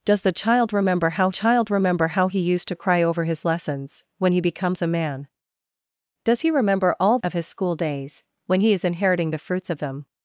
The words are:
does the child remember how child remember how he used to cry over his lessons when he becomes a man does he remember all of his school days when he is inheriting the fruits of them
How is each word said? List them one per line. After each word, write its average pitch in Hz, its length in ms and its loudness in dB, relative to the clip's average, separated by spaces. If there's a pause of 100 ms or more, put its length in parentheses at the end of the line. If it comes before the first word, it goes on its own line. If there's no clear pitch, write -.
does 208 180 2
the 190 100 2
child 233 420 0
remember 180 380 2
how 185 180 0
child 226 420 0
remember 180 380 2
how 185 180 0
he 185 140 -2
used 175 280 0
to 175 60 -6
cry 175 280 0
over 170 200 0
his 160 220 -4
lessons 151 580 -4 (160)
when 185 140 2
he 180 80 2
becomes 175 420 -2
a 170 40 0
man 156 420 -4 (960)
does 240 160 2
he 330 100 0
remember 196 480 2
all 220 240 2
of 175 100 -2
his 170 140 -4
school 180 260 -4
days 143 480 -6 (240)
when 185 140 2
he 214 140 4
is 185 100 -2
inheriting 175 480 0
the 156 80 -6
fruits - 320 -6
of 151 80 -4
them 139 260 -6 (200)